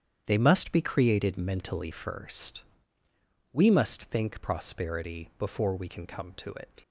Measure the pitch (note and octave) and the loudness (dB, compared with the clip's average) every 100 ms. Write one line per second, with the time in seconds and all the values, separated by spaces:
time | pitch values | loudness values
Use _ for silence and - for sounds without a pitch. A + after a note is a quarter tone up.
0 | _ _ - G#2+ B2 F#3 - E3+ - - | _ _ 0 4 6 6 4 0 0 2
1 | A#2+ G#2 G2+ F#2 F2+ F#2+ - E2+ E2+ - | 4 4 0 -2 -4 -4 -4 -4 -6 -8
2 | - - - - - - - _ _ _ | -10 -10 -4 -2 -2 -6 -20 _ _ _
3 | _ _ _ _ _ C3 G#3+ F#3 A2 - | _ _ _ _ _ 4 6 6 4 2
4 | - A#2 G#2+ - - E2+ - - E2 E2 | 0 -2 -2 -6 -4 0 0 0 -4 -4
5 | E2 E2+ D#2+ _ G#2 - G#2 F#2 F2+ - | -6 -10 -14 _ -6 -2 -2 -2 -6 -10
6 | E2+ - F2 F#2 G2 - - - _ | -12 -10 -10 -10 -12 -12 -16 -20 _